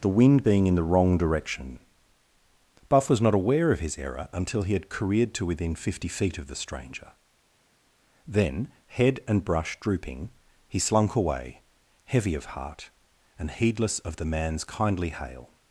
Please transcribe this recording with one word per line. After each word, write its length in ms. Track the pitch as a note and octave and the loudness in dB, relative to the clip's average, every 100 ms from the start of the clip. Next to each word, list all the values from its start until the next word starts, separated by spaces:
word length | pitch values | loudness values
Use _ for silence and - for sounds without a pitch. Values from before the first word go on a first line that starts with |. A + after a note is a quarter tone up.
The 80 | G2+ | 2
wind 340 | G2 B2+ C#3 | 6 6 6
being 220 | A2 G2+ | 4 4
in 80 | F#2+ | 4
the 160 | F2 E2 | 2 4
wrong 300 | F2+ F#2 F2+ | 4 4 4
direction, 600 | E2 D#2 - - C2 B1 _ _ _ _ _ _ _ _ _ _ _ | 2 0 -4 -10 -12 -14 _ _ _ _ _ _ _ _ _ _ _
Buff 180 | C#3 C3+ | 4 4
was 140 | A#2+ | 4
not 140 | A2 | 4
aware 360 | G#2 F#2+ D3 E3+ | 4 2 2 2
of 100 | F#2+ | 0
his 180 | D#2 - | -2 -6
error 300 | C#2 C2 - | -8 -8 -8
until 300 | F2+ F#2 A2 | -6 -4 -2
he 100 | F#2+ | 0
had 160 | G2 - | -2 -4
careered 460 | - G2 G#2 A#2 | -4 0 2 0
to 100 | - | -2
within 300 | F2 E2 E2 | -4 -2 -4
fifty 320 | E2 - - E2+ | -4 -6 -6 -8
feet 320 | - G2 - | -2 -4 -4
of 80 | C#2 | -12
the 80 | |
stranger. 560 | C2+ - C2+ B1+ B1+ - _ _ _ _ _ _ _ _ _ _ _ - | -12 -10 -10 -12 -16 -18 _ _ _ _ _ _ _ _ _ _ _ -2
Then, 420 | G#2 F2 C2+ C#3 _ | 0 2 -2 -8 _
head 360 | _ - B2+ C3+ - | _ 2 2 2 0
and 160 | G#2 | 0
brush 380 | F2 D#2+ E2 - | 2 -2 -2 -6
drooping, 500 | G#2+ F#2 - C2 F2+ _ _ _ _ | -2 -2 -4 -10 -12 _ _ _ _
he 100 | F#2+ | -4
slunk 380 | - A2 G#2 B2 | 0 2 2 0
away, 460 | E2+ C2 B1+ - _ _ _ _ | -2 -2 -8 -18 _ _ _ _
heavy 300 | - C3 G2+ | -2 -2 0
of 220 | D2+ - - | -4 -8 -12
heart 340 | C#2+ D#2 - _ _ _ _ - | -12 -14 -20 _ _ _ _ -12
and 120 | D#2+ | -10
heedless 480 | - A#2 A2 A2 - | 0 0 0 -2 -2
of 160 | - D#2 | -8 -6
the 100 | D#2+ | -4
man's 360 | D#2+ D#2+ D#2+ | -2 -2 -4
kindly 460 | - - G#2+ F2+ F2 | -8 -2 -2 0 -4
hail. 400 | D2 C2 B1+ A#1+ _ _ | -6 -12 -14 -20 _ _